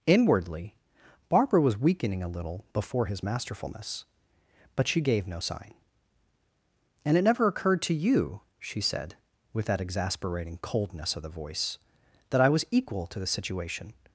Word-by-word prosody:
Inwardly 100 - +4 0.5
Barbara 215 -9 +6
was 130 -8 +3
weakening 115 - +1
a - - -4
little 85 +2 -8
before 115 +3 -1
his 95 -2 -5
masterfulness. 120 +5 -5 0.7
But 135 - +2
she 165 - +3
gave 115 -9 +2
no 85 -3 -8
sign. 90 - -6 1.3
"And 150 +2 +4
it 175 - +6
never 225 +1 +5
occurred 190 -2 +2
to 170 - +2
you," 155 - +2 0.2
she - - -6
said, - - -1 0.4
with 110 -1 -2
that 100 -3 0
exasperating 90 -2 -4
coldness 95 -7 -3
of 85 - -8
the 80 - -10
voice, 80 -2 -4 0.5
"that 130 -1 +5
I 130 - +8
was 155 +1 +3
equal 240 - 0
to 100 - -9
the 95 - -6
situation. 90 -2 -3
105 Hz, 155 wpm, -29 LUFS, -, 1.3 s, I